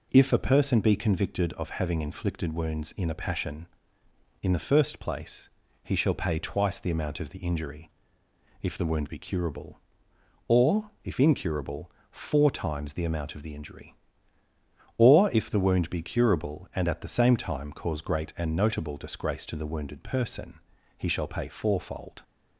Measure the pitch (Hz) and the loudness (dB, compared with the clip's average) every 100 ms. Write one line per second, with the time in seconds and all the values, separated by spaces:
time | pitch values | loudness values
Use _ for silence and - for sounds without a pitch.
0 | _ 131 131 120 - 139 135 117 110 104 | _ 4 6 2 4 2 4 4 4 4
1 | 110 92 95 - 85 - 80 - 90 82 | 2 2 0 0 -2 -2 -8 -2 0 0
2 | 76 - 104 - 85 80 80 78 76 - | -2 -2 -4 -2 -4 -2 -2 -2 -4 -2
3 | 87 78 - 85 - 76 85 _ _ _ | -2 -2 -4 -4 -6 -8 -14 _ _ _
4 | _ _ _ _ 92 87 - 147 139 - | _ _ _ _ 0 0 4 2 2 -4
5 | - 73 76 - - _ _ _ - 95 | -8 -6 -8 -14 -16 _ _ _ -4 0
6 | 101 87 95 80 - 101 101 - 95 80 | 0 0 0 -2 -2 -2 -2 -2 -2 -2
7 | 76 73 78 - 87 82 73 76 80 _ | -2 -6 -10 -6 -4 -2 -4 -10 -18 _
8 | _ _ _ _ _ _ 92 - 82 80 | _ _ _ _ _ _ -6 -2 0 0
9 | 76 78 - 92 85 78 82 - _ _ | -2 -8 -4 -2 -2 -4 -12 -18 _ _
10 | _ _ _ _ - 120 131 208 - _ | _ _ _ _ 2 4 6 2 -4 _
11 | - - 151 143 82 76 69 73 87 _ | -8 2 4 4 0 -4 -4 -8 -10 _
12 | _ - - 147 147 - 85 73 73 - | _ -16 0 4 4 2 -4 -2 -4 -4
13 | 82 80 71 76 78 73 73 76 - _ | -2 -2 -4 -8 -10 -10 -12 -16 -18 _
14 | _ _ _ _ _ _ _ _ _ - | _ _ _ _ _ _ _ _ _ 6
15 | 117 156 208 113 - 104 95 92 85 87 | 8 10 6 2 2 2 4 2 0 -4
16 | - 120 120 85 76 78 92 - 87 80 | -2 2 4 2 0 -10 -8 -2 -2 -2
17 | - - 120 120 - 71 73 - 87 76 | -2 2 4 2 0 -6 -6 -6 -4 -4
18 | - 78 80 - 82 82 107 107 76 73 | -2 -4 -4 -4 -2 2 0 0 -6 -8
19 | 76 - 80 71 - 76 76 78 71 73 | -10 -4 -4 -4 -6 -6 -4 -4 -6 -10
20 | - 131 120 - - - _ _ _ _ | -4 -2 -2 -6 -12 -18 _ _ _ _
21 | 90 85 76 - 76 - 110 95 - - | -4 -2 -4 -4 -6 -2 0 0 -2 -10
22 | - - _ _ _ | -10 -18 _ _ _